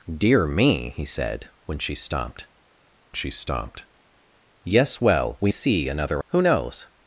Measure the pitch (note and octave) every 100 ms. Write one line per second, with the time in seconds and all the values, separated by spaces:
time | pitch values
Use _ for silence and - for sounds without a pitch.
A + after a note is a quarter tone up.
0 | - D#2 G#2 B2+ D#2 D2+ C#3 D#2 A#1+ -
1 | D2 - A#1 G#1+ - _ - D2+ - D2
2 | - D2 A#1 - - _ _ _ _ _
3 | _ - C2+ - - B1+ A1 - - _
4 | _ _ _ _ _ _ F2+ G#2 C#3+ -
5 | A#2 D#2 A#1 A#1+ G2+ - C#3 F#2+ C2 D2
6 | D2 D2 - F3+ F3+ A2+ B1 - - _